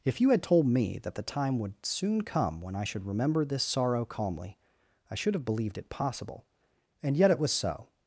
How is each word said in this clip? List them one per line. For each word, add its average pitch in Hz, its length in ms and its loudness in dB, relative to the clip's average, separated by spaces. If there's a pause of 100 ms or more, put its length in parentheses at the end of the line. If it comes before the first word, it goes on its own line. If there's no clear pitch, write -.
If - 160 0
you 262 120 6
had 226 100 4
told 170 240 6
me 120 340 2
that - 160 -8
the - 60 -4
time 135 380 -2
would 101 260 -6
soon 214 380 -2
come 98 380 -2
when 92 140 -6
I 101 80 -2
should 101 240 -4
remember 135 380 0
this 139 200 -2
sorrow 123 420 0
calmly, 95 520 -6 (540)
I - 40 -8
should 208 200 -2
have 147 120 -4
believed 110 320 -2
it 92 120 -12
possible: - 560 -6 (560)
and 139 140 0
yet 190 140 6
it 139 100 4
was 147 120 0
so. - 360 -4 (180)